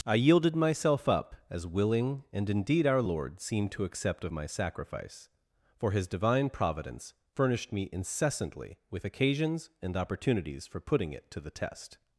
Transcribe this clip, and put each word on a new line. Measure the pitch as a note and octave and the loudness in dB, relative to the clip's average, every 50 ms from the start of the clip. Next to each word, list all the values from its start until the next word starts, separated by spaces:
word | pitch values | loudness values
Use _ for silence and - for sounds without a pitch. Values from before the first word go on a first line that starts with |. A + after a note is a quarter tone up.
| - | 0
I | A#2+ A2 | 2 2
yielded | A#2 B2 D3 E3+ F3 D#3+ E3 D#3+ | 6 8 8 8 8 6 4 4
myself | E3 D#3+ D#3+ D#3 - - D#3 D3 C3 - | 4 2 2 2 2 2 2 2 4 4
up | C3+ G2+ D2+ - - - - _ _ | 2 2 2 2 -4 -16 -20 _ _
as | F2+ F2 E2+ | -8 -6 -6
willing | F2 E2 G2 G2+ G#2+ A2+ A2+ A#2+ C3+ C#3 C3+ - _ - | -2 2 2 4 4 4 2 2 0 -2 -6 -10 _ -4
and | G2+ G2+ G2+ | -2 0 2
indeed | G2+ G#2 G2 - D3 E3+ D#3 | 0 0 2 2 2 4 4
our | C#3 C3 C3 | 4 4 4
Lord | A#2 F#2 E2+ D#2 C#2 B1+ D#2 - | 2 2 0 -2 -2 -6 -8 -10
seemed | - - A2+ G#2+ G2+ G2 | -6 -2 0 0 0 0
to | - - G2+ | -2 -4 -4
accept | F2 - - - G2+ F2 - - | -4 -4 -2 -2 -2 -2 -2 -6
of | E2+ | -6
my | E2 D2+ D2+ | -4 -4 -6
sacrifice, | E2 - - G2 E2+ - - D2 - - - - - - - - _ _ _ _ _ _ _ _ _ _ _ | -6 -4 -4 -4 -4 -4 -6 -10 -8 -8 -10 -10 -12 -16 -20 -20 _ _ _ _ _ _ _ _ _ _ _
for | - G#2 | -2 0
His | F#2+ G#2 F2+ | 2 0 0
divine | - - F2 G#2+ A2+ A#2+ C3+ C#3 C3+ | -2 -2 0 2 2 4 2 2 0
providence | - - G2+ E2 D#2 D#2 D2 - A#1+ - - - _ _ _ _ | 0 0 0 0 0 -2 -6 -8 -10 -12 -14 -18 _ _ _ _
furnished | _ - C3+ B2+ A#2+ A2 - - | _ 0 2 2 2 0 -2 -4
me | A2 G2+ G2 - | -4 -4 -4 -4
incessantly | - F2+ F#2 - - - D#3+ D3 - - G#2 D2+ - C#2 A#1+ G1+ - _ _ _ | -4 -6 -6 -6 -2 -2 -2 -2 0 -2 -6 -6 -6 -10 -12 -12 -14 _ _ _
with | F#2+ F2+ - | -10 -6 -6
occasions | G2 - - C3+ C#3 C#3 C#3+ D#3 D#3 D#3+ D#3+ - - _ _ | -8 -2 0 2 2 2 0 0 -2 -2 -4 -8 -12 _ _
and | - F2+ F2+ | -8 -4 -2
opportunities | F#2 F#2 - G2+ - - C3+ B2 G2+ D#2 D2+ C#2 C#2 - | -2 -2 -2 -4 -2 2 2 2 2 0 -4 -10 -10 -12
for | - - F2 | -10 -12 -12
putting | - - D3+ C#3 F#2+ D#2 | -2 -2 0 0 0 -4
it | C#2 - _ _ | -6 -12 _ _
to | - - | -12 -10
the | D2 D2+ | -10 -10
test. | _ - - - - - - - - _ _ _ _ | _ -6 -8 -8 -8 -12 -18 -18 -20 _ _ _ _